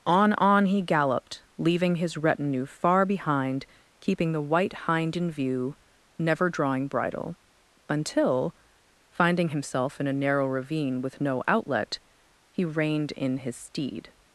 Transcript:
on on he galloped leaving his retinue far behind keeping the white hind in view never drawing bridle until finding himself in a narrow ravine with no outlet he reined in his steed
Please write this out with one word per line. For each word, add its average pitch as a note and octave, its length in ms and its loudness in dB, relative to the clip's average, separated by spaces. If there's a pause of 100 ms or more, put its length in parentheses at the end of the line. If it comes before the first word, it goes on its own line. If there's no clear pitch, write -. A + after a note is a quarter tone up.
on G3+ 280 4
on G3+ 320 4
he G3 160 2
galloped D3 600 0 (160)
leaving E3+ 380 2
his E3 200 -4
retinue C#3+ 480 0
far F#3 400 2
behind C#3 640 -2 (320)
keeping D#3+ 320 0
the D#3 100 -2
white E3 320 0
hind E3 420 -2
in F3 140 -2
view C3 460 -2 (420)
never E3 320 0
drawing C#3 380 -2
bridle C3 500 -4 (500)
until D3+ 680 0 (560)
finding F3 400 2
himself C#3 500 -4
in C#3+ 60 -2
a C#3 60 -2
narrow C#3 340 0
ravine C3 560 -4
with C3 180 -8
no C3+ 260 -2
outlet C#3+ 520 -2 (520)
he F#3 140 -2
reined D3+ 480 -2
in C3 260 -4
his B2 180 -8
steed - 540 -8 (240)